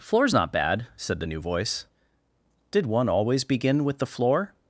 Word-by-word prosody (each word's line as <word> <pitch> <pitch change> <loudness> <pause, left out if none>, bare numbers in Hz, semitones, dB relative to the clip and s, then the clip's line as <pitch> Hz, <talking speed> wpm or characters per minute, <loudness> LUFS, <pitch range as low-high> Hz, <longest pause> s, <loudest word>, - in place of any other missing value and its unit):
"Floor's 250 +6 +3
not - - +3
bad," 110 +5 0
said - - -4
the 80 - -5
new 80 -1 -6
voice. 85 +2 -3 0.8
Did 205 0 +2
one 120 +2 +1
always 125 +6 +2
begin 135 +2 +1
with 140 -1 -2
the 135 - -1
floor? 135 +13 0
130 Hz, 180 wpm, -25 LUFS, 110-140 Hz, 0.8 s, Floor's